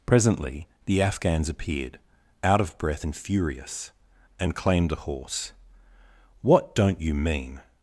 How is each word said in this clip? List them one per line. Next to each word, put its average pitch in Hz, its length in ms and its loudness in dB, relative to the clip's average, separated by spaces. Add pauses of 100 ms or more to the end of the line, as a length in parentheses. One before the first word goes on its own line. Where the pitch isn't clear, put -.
Presently 92 600 2 (180)
the 95 160 2
Afghans 82 480 0
appeared, 71 500 -6 (440)
out 98 160 4
of 98 180 -4
breath 76 280 -4
and 76 120 -4
furious, 78 760 -4 (480)
and 85 160 -2
claimed 87 360 2
the 76 60 -4
horse. - 560 -10 (880)
'What - 340 4
don't 98 260 2
you 78 140 0
mean? 73 460 -2 (220)